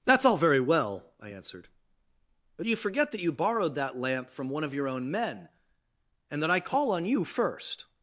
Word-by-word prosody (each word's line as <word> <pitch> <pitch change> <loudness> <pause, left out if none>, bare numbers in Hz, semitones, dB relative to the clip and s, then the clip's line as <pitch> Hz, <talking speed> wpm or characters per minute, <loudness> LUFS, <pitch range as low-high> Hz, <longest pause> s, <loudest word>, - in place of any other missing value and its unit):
"That's 260 +1 +7
all 240 -6 +7
very 165 -5 +5
well," 130 - 0
I 105 - -15
answered. 95 -3 -11 0.9
"But - - -6
you 225 - +3
forget 285 +9 0
that 220 - -6
you 170 -2 0
borrowed 205 -4 0
that 135 -3 -3
lamp 130 0 -3
from 130 +1 -8
one 150 +3 -4
of 145 -2 -4
your 140 0 -2
own 130 0 -4
men, - - -4 0.8
and 145 +1 -4
that 160 +2 +1
I 180 - +5
call 265 +6 0
on 175 -3 -1
you 265 +8 +1
first." - - -3
155 Hz, 200 wpm, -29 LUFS, 130-205 Hz, 0.9 s, That's